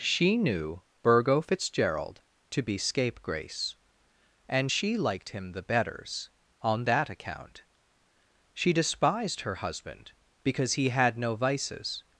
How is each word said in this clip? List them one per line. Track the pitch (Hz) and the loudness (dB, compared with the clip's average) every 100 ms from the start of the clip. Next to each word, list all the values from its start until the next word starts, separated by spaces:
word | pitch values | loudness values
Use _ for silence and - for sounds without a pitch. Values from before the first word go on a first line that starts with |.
She | - - 175 | -2 2 4
knew | 233 175 90 78 92 _ _ | 4 2 0 -4 -8 _ _
Burgo | 117 117 120 143 | 6 6 6 2
Fitzgerald | - - - - 101 76 - - _ _ _ | 2 -2 0 0 0 0 -6 -12 _ _ _
to | - | -4
be | 113 98 | -2 -2
scapegrace, | - - 123 - - 80 - - - - _ _ _ _ _ _ - | -2 0 -2 -4 -6 -6 -6 -6 -6 -6 _ _ _ _ _ _ -4
and | 131 135 | -2 0
she | - 202 226 | 0 0 0
liked | 131 95 - | 0 -2 -8
him | 104 92 | -10 -8
the | 90 | -10
betters | - 117 107 - - - - _ _ _ | 0 0 0 -6 -10 -10 -12 _ _ _
on | 113 110 | 0 0
that | 120 123 151 | 2 2 2
account. | 98 - - - - _ _ _ _ _ _ _ _ _ | -6 -10 -10 -14 -20 _ _ _ _ _ _ _ _ _
She | - 180 | -2 2
despised | 165 160 - 147 208 214 - | 2 0 2 2 2 -4 -4
her | - 92 | -6 -4
husband | 92 78 - 55 - _ _ _ | -6 -6 -12 -14 -18 _ _ _
because | 135 127 127 | -2 0 -2
he | - 131 | 0 0
had | 127 123 117 | 4 2 2
no | 120 113 | -4 0
vices. | 127 139 - - - - _ | 0 0 -4 -8 -8 -10 _